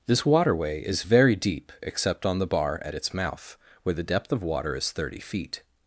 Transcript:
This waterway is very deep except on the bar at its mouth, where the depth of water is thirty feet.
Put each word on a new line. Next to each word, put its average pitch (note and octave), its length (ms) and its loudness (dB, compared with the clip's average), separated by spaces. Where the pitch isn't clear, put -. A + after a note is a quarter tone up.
This A#2+ 180 2
waterway F#2+ 560 2
is F#2+ 220 -4
very A#2 340 6
deep - 460 -4
except - 440 -4
on F#2+ 140 0
the F#2+ 80 0
bar D#2 380 0
at D#2 100 -8
its - 200 -6
mouth, - 440 -6
where F2 140 -2
the E2+ 80 -4
depth F2+ 280 -2
of A2+ 120 -2
water D2+ 320 -2
is - 160 -4
thirty D2+ 280 -6
feet. - 420 -8